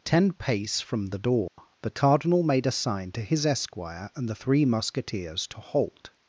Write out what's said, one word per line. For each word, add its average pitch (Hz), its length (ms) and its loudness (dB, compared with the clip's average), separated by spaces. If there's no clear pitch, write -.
Ten 180 300 4
pace 107 480 -4
from 104 260 -2
the 95 120 -6
door 113 440 0
the - 80 -4
cardinal 147 540 4
made 135 240 2
a 127 40 2
sign 95 420 -4
to 117 80 -4
his 147 240 0
esquire 90 720 -4
and 123 140 -6
the 107 60 -4
three 139 320 2
Musketeers 110 840 -2
to - 100 -14
halt. - 520 -4